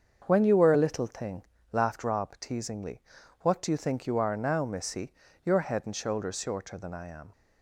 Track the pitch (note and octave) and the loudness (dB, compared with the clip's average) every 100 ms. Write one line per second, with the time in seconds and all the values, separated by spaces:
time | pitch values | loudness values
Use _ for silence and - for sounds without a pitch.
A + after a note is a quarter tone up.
0 | _ _ - F#3+ G#3+ G3 E3 D3+ D3+ - | _ _ 2 4 6 8 8 8 4 0
1 | A#2+ - A2 F2+ _ _ _ A2+ A2+ - | -6 -6 -8 -10 _ _ _ 0 0 0
2 | A#2 G#2+ G2 - - A#2+ A2 G#2 F#2 A#1+ | -2 -2 -4 -10 -8 -8 -6 -8 -8 -12
3 | _ - - _ E3+ F3+ - D3+ D3 C3 | _ -20 -20 _ -2 0 -2 -2 -2 -4
4 | - A#2 G#2+ G#2 B2+ D#3+ B2+ F#2+ - F#2+ | -2 0 0 -2 -2 -2 -2 -6 -6 -8
5 | G#2 _ _ _ - F#3 - A2 - G#2 | -10 _ _ _ 0 0 0 -4 -4 -6
6 | A2+ G#2+ G2 - - G2 - F#2+ F2+ F2 | -4 -2 -4 -6 -6 -6 -8 -12 -10 -10
7 | F2 D#2 D2+ _ _ _ | -12 -16 -18 _ _ _